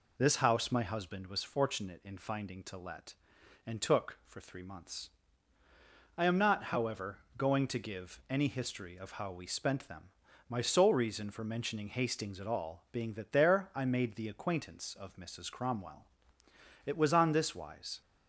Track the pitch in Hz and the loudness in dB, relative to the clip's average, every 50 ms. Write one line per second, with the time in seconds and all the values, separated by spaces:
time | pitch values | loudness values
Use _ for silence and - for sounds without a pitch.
0 | _ _ _ - 123 147 - - 139 120 113 110 - - 127 123 113 92 110 110 | _ _ _ 4 4 4 6 6 6 6 6 4 2 2 0 0 0 0 -2 -4
1 | 95 - 104 95 92 90 101 95 - - - 143 139 131 - - 104 92 - - | -4 -6 -10 -10 -10 -8 -8 -8 -8 -4 0 0 2 2 0 -6 -6 -8 -10 -14
2 | _ 101 98 92 - - 110 107 104 92 92 95 92 - - 92 90 90 80 - | _ -14 -14 -10 -6 -6 -6 -4 -6 -8 -10 -12 -12 -12 -12 -10 -10 -10 -10 -10
3 | _ - - _ _ _ _ _ - - - _ _ 120 113 104 - - 156 120 | _ -18 -20 _ _ _ _ _ -20 -20 -20 _ _ -8 -6 -6 4 4 4 4
4 | - - - _ _ _ - 104 - - - 92 90 95 98 87 80 - - - | 4 -2 -16 _ _ _ -18 -18 -18 -16 -16 -14 -12 -12 -12 -14 -14 -12 -12 -12
5 | - - _ _ _ _ _ _ _ _ _ _ _ _ - - - - - - | -12 -14 _ _ _ _ _ _ _ _ _ _ _ _ -20 -20 -20 -20 -20 -20
6 | _ _ _ - 170 180 180 185 208 208 190 - - - - 123 113 110 110 104 | _ _ _ 2 4 4 6 6 6 4 4 2 0 -2 -2 0 0 0 -2 -4
7 | 92 98 101 - - _ - - 139 135 139 139 139 127 - 120 98 110 98 92 | -8 -8 -10 -12 -20 _ -4 0 2 4 4 4 2 0 -2 -4 -4 -4 -8 -8
8 | 92 90 - - - - 131 139 147 135 - 131 120 - - - 101 87 87 90 | -8 -10 -16 -20 -8 -4 0 0 0 0 0 -2 -6 -6 -8 -10 -12 -12 -12 -12
9 | 95 95 - - 104 98 90 90 92 - - - - 143 135 135 - - 85 76 | -12 -12 -8 -8 -8 -8 -8 -10 -8 -8 -8 -2 0 0 0 0 -4 -10 -14 -14
10 | 90 92 _ _ _ _ - - _ _ 117 123 117 - - 180 185 214 190 131 | -14 -20 _ _ _ _ -20 -20 _ _ -2 0 0 4 6 6 8 8 6 4
11 | 117 110 101 - 104 104 - - 113 107 113 120 113 - - 107 104 104 - 123 | 2 0 -2 -6 -8 -8 -6 -8 -8 -6 -4 -4 -4 -4 -6 -6 -8 -6 -2 -2
12 | 127 120 - - 110 101 95 90 98 107 117 98 82 80 82 85 _ _ - 117 | -2 -2 -2 -4 -6 -8 -6 -8 -4 -2 -2 -2 -2 -6 -10 -12 _ _ -6 -4
13 | 113 113 104 107 104 _ - 143 151 170 190 196 190 - - 135 131 131 123 123 | -4 -4 -6 -8 -8 _ 4 6 8 8 6 4 2 -4 -6 -2 0 2 2 2
14 | 123 120 107 - 110 107 101 - - 180 170 147 - - 85 87 - - - - | 0 0 -2 -6 -6 -6 -6 -4 -2 -2 -2 -2 -4 -8 -12 -12 -12 -12 -10 -10
15 | 98 95 - - 87 - - - 87 - - - 123 127 123 104 90 80 71 57 | -12 -14 -12 -14 -14 -14 -14 -10 -10 -10 -8 -4 -2 -2 -2 -2 -4 -10 -14 -16
16 | - _ _ _ _ _ _ _ _ _ _ - - - - - _ 139 147 160 | -20 _ _ _ _ _ _ _ _ _ _ -20 -20 -20 -20 -10 _ -6 2 2
17 | 156 143 160 170 165 160 151 156 156 - - 90 78 76 78 - - - - - | 4 6 8 6 6 6 4 2 2 0 -6 -8 -12 -12 -14 -14 -12 -12 -12 -12
18 | _ _ _ _ _ | _ _ _ _ _